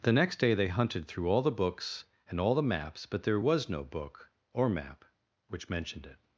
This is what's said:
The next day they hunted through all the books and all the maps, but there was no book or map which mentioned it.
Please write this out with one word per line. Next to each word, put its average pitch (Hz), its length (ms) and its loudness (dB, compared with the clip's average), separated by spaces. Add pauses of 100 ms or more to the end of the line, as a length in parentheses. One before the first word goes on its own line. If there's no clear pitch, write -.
The 123 80 4
next 156 280 4
day 117 160 6
they 98 120 2
hunted 92 380 0
through 87 240 -2
all 113 140 4
the 143 80 2
books 95 540 -4 (220)
and 87 120 -4
all 107 160 2
the 151 80 2
maps, 80 420 -4
but 101 160 -4
there 107 180 0
was 135 320 0
no 76 140 -4
book - 480 -12 (220)
or 123 160 2
map 78 340 -4 (460)
which 92 200 -10
mentioned 82 360 -6
it. - 140 -20 (180)